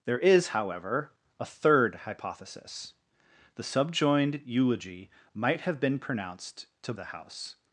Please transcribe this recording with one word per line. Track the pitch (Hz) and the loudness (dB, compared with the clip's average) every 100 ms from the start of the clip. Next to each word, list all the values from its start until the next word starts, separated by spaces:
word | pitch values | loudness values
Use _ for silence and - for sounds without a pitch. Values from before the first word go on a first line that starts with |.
There | - 123 | -2 2
is, | 175 185 170 | 6 6 6
however, | 110 101 87 92 131 143 _ _ _ | -2 -2 -6 -4 -4 -6 _ _ _
a | |
third | 113 - 160 143 113 - | -12 0 6 6 6 0
hypothesis. | - 104 98 - 95 - - - - _ _ _ _ _ _ | -10 -8 -8 -10 -16 -18 -16 -14 -16 _ _ _ _ _ _
The | - | -12
subjoined | - 135 156 165 147 143 143 143 | -2 0 0 2 4 4 2 -2
eulogy | 131 120 127 113 95 90 95 _ _ | -2 2 4 2 -4 -14 -18 _ _
might | 104 120 160 | -2 0 0
have | - 147 | -4 -2
been | 135 139 | 0 -2
pronounced | - 117 92 92 - - - _ | -4 -4 -6 -10 -16 -18 -20 _
to | - | -10
the | 98 | -10
House. | 90 80 - - - - _ | -10 -14 -14 -14 -14 -16 _